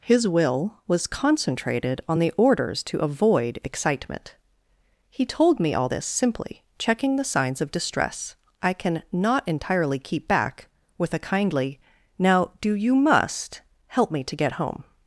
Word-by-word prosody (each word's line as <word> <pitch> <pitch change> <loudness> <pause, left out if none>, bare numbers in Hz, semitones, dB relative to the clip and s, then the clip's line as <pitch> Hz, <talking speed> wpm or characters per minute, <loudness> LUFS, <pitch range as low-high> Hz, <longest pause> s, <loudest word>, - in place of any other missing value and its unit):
His 235 -2 +4
will 170 +3 +1
was 175 -1 +1
concentrated 130 - 0
on 165 0 +2
the 165 -1 +2
orders 250 +2 +3
to - - -4
avoid 145 - +2
excitement. - - -4 0.7
He 260 - -2
told 315 +3 +3
me 155 -4 +1
all 125 0 0
this - - -4
simply, 245 -3 -2 0.2
checking 270 +4 +1
the 275 - 0
signs 135 - 0
of 150 -2 -3
distress 175 - -3 0.3
I 185 0 +2
can 175 -4 -3
not 215 +5 +1
entirely 160 -2 0
keep 135 - -6
back - - 0 0.3
with 170 -1 -2
a - - +1
kindly 145 -9 -1 0.4
"Now 185 -1 +4
do 210 -1 0
you 230 +6 +2
must 285 +2 +3 0.3
help 240 -5 +1
me 150 -4 -4
to 155 - -7
get 150 -4 0
home." - - -5
180 Hz, 155 wpm, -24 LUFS, 150-235 Hz, 0.7 s, His